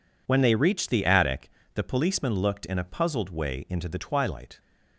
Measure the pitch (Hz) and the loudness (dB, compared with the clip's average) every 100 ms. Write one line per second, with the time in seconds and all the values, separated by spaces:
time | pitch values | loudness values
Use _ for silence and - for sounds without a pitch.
0 | _ _ - 135 127 110 160 208 - 113 | _ _ 0 4 4 4 2 0 -2 0
1 | 90 95 73 65 - _ _ - - 127 | 4 4 4 -2 -8 _ _ -6 -2 0
2 | 170 - 135 101 101 98 - 92 87 - | 0 -2 -2 0 0 -2 -4 -4 -4 -4
3 | 170 143 95 80 73 65 - 87 85 82 | -2 -2 -4 -4 -4 -4 -4 -4 -4 -6
4 | - 143 120 64 62 - _ _ _ | -4 -2 -2 -6 -12 -20 _ _ _